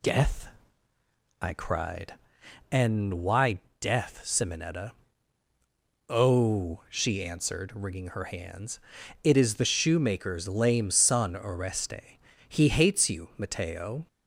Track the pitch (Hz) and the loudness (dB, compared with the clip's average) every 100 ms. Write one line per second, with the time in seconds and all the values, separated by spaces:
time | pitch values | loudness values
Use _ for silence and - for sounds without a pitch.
0 | - 127 147 - - - _ _ _ _ | 2 2 2 0 -10 -20 _ _ _ _
1 | _ _ _ _ 87 82 - 82 82 85 | _ _ _ _ -8 -8 -4 -4 -4 -8
2 | - - _ _ - - _ 135 120 107 | -12 -18 _ _ -20 -20 _ 0 2 2
3 | 101 87 87 117 131 95 _ _ 101 90 | 0 -2 0 2 2 -2 _ _ -2 -2
4 | - - - - 95 82 82 85 107 - | -2 -12 -6 -2 -2 -6 -8 -10 -12 -14
5 | _ _ _ _ _ _ _ _ _ _ | _ _ _ _ _ _ _ _ _ _
6 | - 117 127 123 113 107 87 82 _ - | -2 4 6 6 4 2 -2 -8 _ -4
7 | 127 98 87 85 - 87 98 107 98 92 | -2 -2 -6 -6 -6 -6 -8 -8 -8 -8
8 | 90 95 92 90 90 90 107 - - - | -10 -10 -8 -10 -12 -12 -12 -12 -16 -20
9 | - - 156 135 120 104 120 - 160 165 | -20 0 6 6 6 4 0 2 4 4
10 | 127 95 98 85 92 98 117 120 101 - | 2 0 -4 -6 -4 2 4 4 2 4
11 | - 123 101 95 104 90 92 - - - | 4 4 0 -4 -8 -6 -6 -6 -8 -10
12 | - - _ _ _ - 151 117 175 - | -14 -20 _ _ _ 2 4 6 4 4
13 | - 87 82 - 104 - 85 82 92 131 | 0 -2 -8 -10 -8 -4 -6 -6 -8 -8
14 | 165 _ | -12 _